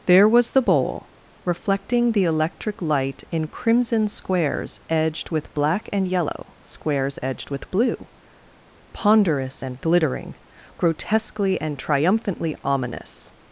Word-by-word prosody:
There 185 +3 +8
was 240 +2 +4
the 265 - +4
bowl, - - +1 0.3
reflecting 200 +6 0
the 200 -3 +3
electric 165 +5 -1
light 135 -4 -1
in 160 -2 -1
crimson 230 +1 +2
squares 180 -6 -1
edged 160 0 -1
with 155 -3 -3
black 155 +7 0
and 195 -2 0
yellow 180 -4 -3
squares 140 -2 -2
edged 130 +2 -4
with 140 -1 -6
blue, 235 +6 0 0.9
ponderous 170 -12 +2
and 130 -1 -7
glittering, 165 -4 +1 0.4
grotesquely 195 +3 0
and 150 -3 -4
triumphantly 165 +2 +1
ominous. 135 -3 -3
170 Hz, 120 wpm, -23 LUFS, 150-210 Hz, 0.9 s, There